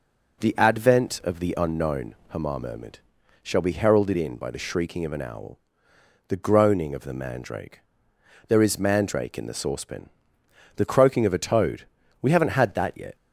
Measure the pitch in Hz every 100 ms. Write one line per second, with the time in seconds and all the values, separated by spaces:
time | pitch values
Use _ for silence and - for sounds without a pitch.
0 | _ _ _ _ 110 104 107 113 120 123
1 | 127 - 87 85 87 - 85 80 80 69
2 | 58 - _ 87 76 67 60 57 57 -
3 | _ _ _ _ - 95 87 82 113 107
4 | 98 90 76 60 64 - - 90 85 90
5 | 80 73 64 55 52 - _ _ _ _
6 | _ _ _ 92 - 104 107 98 76 67
7 | 67 64 64 62 - 53 50 - _ _
8 | _ _ _ _ _ 110 107 - 101 104
9 | 101 67 60 - 57 57 73 69 - 50
10 | - _ _ _ _ _ _ - 104 -
11 | 135 127 107 87 - 113 82 55 - _
12 | _ _ 127 170 147 110 113 - 90 -
13 | - - _